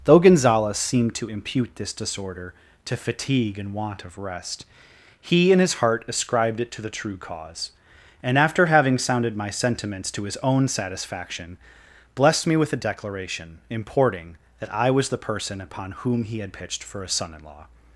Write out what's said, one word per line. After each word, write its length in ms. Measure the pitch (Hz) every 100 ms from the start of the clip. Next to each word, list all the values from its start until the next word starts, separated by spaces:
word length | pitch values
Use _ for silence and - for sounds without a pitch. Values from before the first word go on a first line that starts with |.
Though 140 | - 160
Gonzales 580 | 185 175 123 113 107 104
seemed 360 | - 123 117
to 140 | - 107
impute 480 | 107 - 135 117
this 180 | - 101
disorder 640 | - 107 - 95 92 90 _ _ _
to 100 | -
fatigue 640 | 120 - - - 135 110 98
and 140 | 101
want 320 | 101 107 95
of 120 | 90 95
rest, 480 | 98 87 - - - - - - - _
he 300 | - 175 180
in 80 | 190
his 160 | 185
heart 300 | - 117 113 -
ascribed 540 | - - 120 113 113
it 100 | 120
to 80 | -
the 80 | 107
true 280 | - 107 92
cause; 540 | - 85 80 85 - _ _ - - _
and, 160 | 127 135
after 280 | 156 - 170
having 300 | 156 135 127
sounded 380 | - 123 117
my 160 | 104 104
sentiments 580 | - 127 117 104 95 -
to 100 | -
his 140 | 101 -
own 320 | 135 135 135
satisfaction, 880 | - 95 92 - 92 87 - 85 90 - - - - _
blessed 320 | - 143 160 170
me 80 |
with 180 | 160 151
a 40 | 127
declaration, 840 | 107 101 104 98 92 - 82 82 _
importing, 680 | 113 104 - 127 90 82 85 _ _
that 120 | -
I 160 | 104 127
was 200 | 135 131
the 80 | 123
person 440 | - 104 - 98
upon 300 | 95 - 95
whom 320 | - 127 120
he 160 | 110 113
had 160 | 98
pitched 300 | - 90 -
for 200 | - 101
a 60 | 92
son 240 | - 87
in 100 | 78
law. 260 | 76 73 80 - _